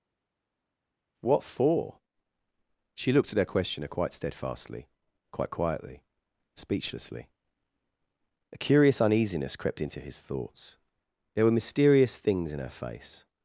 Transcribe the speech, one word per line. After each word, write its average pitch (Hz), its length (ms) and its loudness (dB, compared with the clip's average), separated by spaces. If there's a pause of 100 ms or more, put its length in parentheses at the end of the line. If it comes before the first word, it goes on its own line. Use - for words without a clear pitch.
(1200)
"What 139 240 2
for?" 143 540 0 (960)
She - 180 -2
looked 139 200 2
at 107 60 2
her 92 60 4
questioner 87 440 -4
quite - 240 -4
steadfastly, 62 760 -8 (420)
quite - 200 -6
quietly, 78 520 -6 (520)
speechlessly. - 720 -8 (1200)
A - 60 -18
curious 143 420 4
uneasiness 104 560 2
crept - 240 -4
into 71 200 -6
his 67 200 -12
thoughts. - 560 -10 (580)
There 110 100 4
were 113 60 6
mysterious 135 680 4
things 87 340 0
in 73 60 -6
her 65 100 -6
face. - 560 -12 (200)